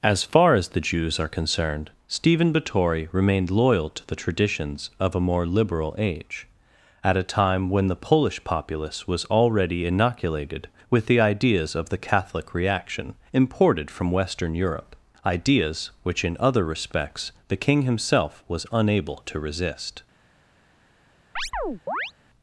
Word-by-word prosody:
As 105 -3 +4
far 165 +1 +7
as 90 -1 0
the 90 - -2
Jews 80 0 -1
are 80 - -1
concerned, 75 -1 -2 0.2
Stephen 165 - +3
Batory 90 - 0
remained 95 -1 +2
loyal 115 -5 +4
to - - -11
the - - -5
traditions 85 -5 -2
of 95 -2 0
a 90 - 0
more 90 -1 +1
liberal 85 -4 0
age, 100 -8 -4 0.6
at 95 0 +3
a 90 - -10
time 95 -2 +2
when 95 0 +2
the 90 - 0
Polish 155 - +2
populace 75 -1 -5
was 90 -1 -2
already 105 -6 +2
inoculated 90 - -1 0.2
with 115 -3 +3
the 120 +1 +5
ideas 105 -6 +3
of - - -4
the - - -4
"Catholic - - -2
reaction" 90 +1 -2 0.2
imported 130 - +3
from 90 - -3
Western 90 -2 -2
Europe 90 -1 -4 0.3
ideas 85 - +1
which 90 +1 -1
in 85 -1 -2
other 120 -5 +3
respects 80 0 -4 0.2
the 95 - -1
King 145 +6 +3
himself 120 -4 +1
was 85 -2 -5
unable 105 -3 +1
to - - -6
resist. 75 +4 -5
95 Hz, 140 wpm, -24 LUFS, 85-110 Hz, 0.6 s, far